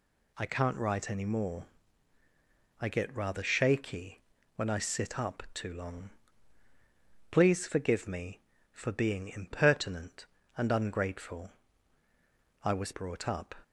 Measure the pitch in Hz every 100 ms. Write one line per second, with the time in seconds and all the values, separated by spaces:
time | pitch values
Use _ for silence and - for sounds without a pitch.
0 | _ _ _ - 110 - 131 123 110 101
1 | - 98 98 110 98 87 - _ _ _
2 | _ _ _ _ _ _ _ _ 113 110
3 | - 110 98 95 - - 131 135 - 87
4 | 95 - _ _ _ - 110 104 - -
5 | 104 - 110 - - - 92 87 87 87
6 | 101 - _ _ - - - - _ _
7 | - - - 160 180 175 - 151 139 113
8 | - 90 90 - _ _ _ - - 101
9 | 113 98 98 - 92 - 147 143 - 87
10 | 87 - - _ _ - 117 113 107 101
11 | 95 92 - 85 90 - _ _ _ _
12 | _ _ _ _ _ _ - 98 98 -
13 | 92 85 - 90 - - -